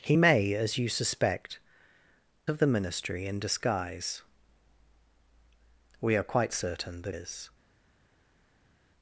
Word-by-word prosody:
He 150 - +4
may, 155 -12 +7
as 110 +1 0
you 120 -1 0
suspect, 110 - 0 0.9
of 155 0 -1
the 155 - +5
Ministry 95 -3 -2
in 100 +1 -5
disguise." 95 -4 -2 1.8
"We 115 -1 +3
are 100 - +3
quite - - 0
certain 85 0 -4
that - - -6
is." - - -9
105 Hz, 105 wpm, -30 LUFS, 95-125 Hz, 1.8 s, may